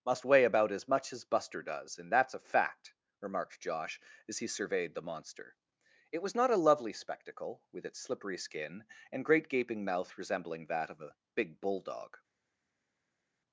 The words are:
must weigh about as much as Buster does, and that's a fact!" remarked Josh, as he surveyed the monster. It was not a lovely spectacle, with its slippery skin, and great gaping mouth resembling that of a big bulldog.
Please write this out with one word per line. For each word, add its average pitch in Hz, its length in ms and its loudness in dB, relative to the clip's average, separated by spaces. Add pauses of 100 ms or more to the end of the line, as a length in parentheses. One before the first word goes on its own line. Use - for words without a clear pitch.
must 123 200 0
weigh 135 180 10
about 107 280 6
as 98 160 -4
much 135 260 0
as 120 100 -12
Buster - 380 0
does, 73 360 -8
and 87 140 -8
that's 127 220 4
a 95 60 -10
fact!" - 540 0 (280)
remarked 95 380 -4
Josh, 82 400 -6 (280)
as 110 120 -8
he 117 80 -4
surveyed 90 480 -2
the 82 60 -6
monster. 80 540 -12 (560)
It 165 100 -4
was 196 140 -6
not 247 160 4
a 220 60 4
lovely 147 340 6
spectacle, - 800 -10
with 90 140 -10
its 78 140 -10
slippery 101 380 -6
skin, 80 460 -8 (280)
and 131 120 -6
great 156 240 4
gaping 117 380 -2
mouth 92 320 -4
resembling 85 500 -6
that 80 220 -2
of 78 120 -16
a 73 140 -14 (200)
big 87 260 -4
bulldog. 85 560 -6 (1400)